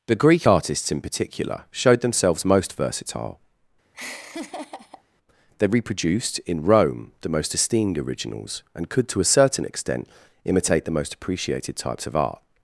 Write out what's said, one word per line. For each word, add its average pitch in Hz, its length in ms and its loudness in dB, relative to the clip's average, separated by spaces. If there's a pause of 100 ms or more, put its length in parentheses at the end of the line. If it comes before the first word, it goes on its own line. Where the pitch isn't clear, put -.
The 117 80 2
Greek 156 320 4
artists - 460 4
in 73 100 -4
particular - 680 -6
showed 123 300 4
themselves 95 440 0
most 95 300 4
versatile, 57 640 -6 (2250)
they 104 80 4
reproduced 104 720 0
in 80 240 -4
Rome 78 560 4
the - 80 -10
most 78 260 -2
esteemed 104 440 0
originals 57 680 -8 (100)
and 85 140 -8
could - 220 0
to 98 100 -2
a 90 60 0
certain 135 400 2
extent - 440 -6 (360)
imitate 90 400 2
the 80 140 0
most 71 140 -6
appreciated - 600 -6
types - 320 -8
of - 80 -10
art. 60 260 0 (220)